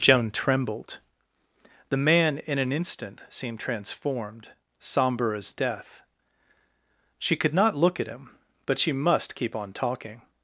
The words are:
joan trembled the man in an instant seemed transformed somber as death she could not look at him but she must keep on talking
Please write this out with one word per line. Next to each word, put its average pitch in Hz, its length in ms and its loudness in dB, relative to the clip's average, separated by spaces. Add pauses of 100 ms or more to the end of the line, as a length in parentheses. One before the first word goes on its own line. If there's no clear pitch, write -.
joan 120 300 6
trembled 127 640 -2 (920)
the 135 80 0
man 151 420 4
in 143 180 -4
an 131 140 0
instant 139 580 -4
seemed 117 300 -8
transformed 113 880 -4 (320)
somber 123 560 2
as 104 160 -4
death 120 500 -6 (1160)
she - 180 0
could 151 180 0
not 190 220 4
look 175 240 2
at - 80 -2
him 127 220 -14 (360)
but 131 140 0
she 147 140 2
must 139 420 0
keep 113 220 -4
on 101 160 -8
talking 120 480 -6 (220)